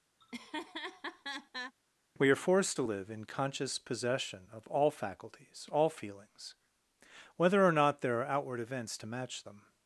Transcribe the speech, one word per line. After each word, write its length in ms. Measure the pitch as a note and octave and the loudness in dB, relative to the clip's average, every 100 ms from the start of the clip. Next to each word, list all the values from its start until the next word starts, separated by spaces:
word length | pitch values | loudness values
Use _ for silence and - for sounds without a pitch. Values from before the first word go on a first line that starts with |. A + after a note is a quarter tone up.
| _ _ _ A#3+ - G4+ - E4 E4 - - - C#4 C4+ - B3+ B3+ _ _ _ _ - | _ _ _ -16 -12 -14 -10 -10 -10 -10 -12 -12 -12 -12 -10 -12 -12 _ _ _ _ 0
We 120 | C#3 | 4
are 40 | |
forced 440 | C3+ - F#3 F#3 - | 4 4 2 2 -2
to 60 | |
live 280 | A#2+ G2+ F#2+ | -4 -4 -6
in 140 | A2 | -12
conscious 560 | A2 - C#3 - C3+ - | -8 -4 -4 -2 -6 -6
possession 640 | - A#2 A#2+ C3 - G2 F#2 | -8 -4 -2 -2 -4 -10 -16
of 160 | A2+ - | -18 -4
all 220 | D3 D3 | 2 2
faculties, 760 | - G#2 F#2 A2+ - C3+ - - | 2 -8 -8 -16 -18 -20 -18 -4
all 160 | D3+ D#3 | 2 2
feelings, 680 | - G#2 G2 G#2 _ - - _ _ _ _ - - - - | 0 -12 -12 -20 _ -18 -18 _ _ _ _ -20 -20 -20 4
whether 280 | F3 G3 | 6 8
or 80 | F#3 | 6
not 300 | D#3 D3 C#3 | 8 4 4
there 180 | B2+ A#2 | 0 0
are 60 | C#3 | 0
outward 340 | C#3+ C3+ A#2+ | -2 -2 -6
events 380 | A#2 C3 A#2 - | -4 -6 -6 -10
to 80 | A2 | -8
match 380 | A#2+ B2+ - | -8 -8 -10
them. 180 | G#2 G2+ _ _ | -14 -20 _ _